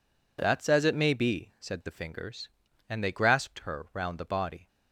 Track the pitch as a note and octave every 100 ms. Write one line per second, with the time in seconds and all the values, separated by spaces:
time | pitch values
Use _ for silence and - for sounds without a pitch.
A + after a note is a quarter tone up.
0 | _ _ _ - F#2+ C3 - D3 D#3 D3+
1 | D3+ C3 A#2+ G2 - _ - F#2 F2 -
2 | E2 D#2+ G2 - - _ _ _ _ A2
3 | G2 - A2 C3+ - - - D2 - F#2+
4 | F2+ E2+ E2+ F#2+ F2+ E2+ F2+ _ _